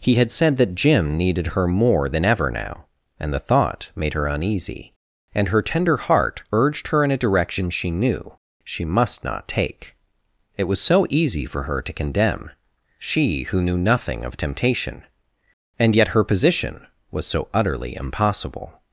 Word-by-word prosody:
He 125 - +3
had 120 -1 +3
said 160 -5 +5
that 120 -9 +2
Jim 90 - +3
needed 90 0 -1
her 90 +2 -1
more 90 - +2
than 80 +5 -1
ever 100 - +2
now, - - -8 0.3
and 75 -1 -5
the 70 - -2
thought - - 0
made 75 -1 -4
her 75 -1 -1
uneasy, 85 +6 -4 0.4
and 100 -2 0
her 110 +3 +3
tender 165 +5 +1
heart - - 0
urged 140 +7 +1
her 150 -1 +2
in 145 - +1
a 135 - +1
direction 95 -5 0
she 90 0 -1
knew 110 +8 -3 0.3
she - - -5
must - - 0
not - - -7
take. - - -4 0.6
It 100 -2 -2
was 100 - +3
so 185 +2 +6
easy 140 - +1
for - - -7
her - - -4
to - - -7
condemn, 70 -2 -2 0.5
she 115 - 0
who 90 - -2
knew 90 0 -1
nothing 110 - 0
of 60 - -9
temptation. 75 - -2 0.8
And 115 -2 +4
yet 110 -4 +5
her 105 +3 +2
position 105 -3 +1 0.2
was - - -2
so - - 0
utterly - - -2
impossible. 105 +11 -3
100 Hz, 170 wpm, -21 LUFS, 80-125 Hz, 0.8 s, so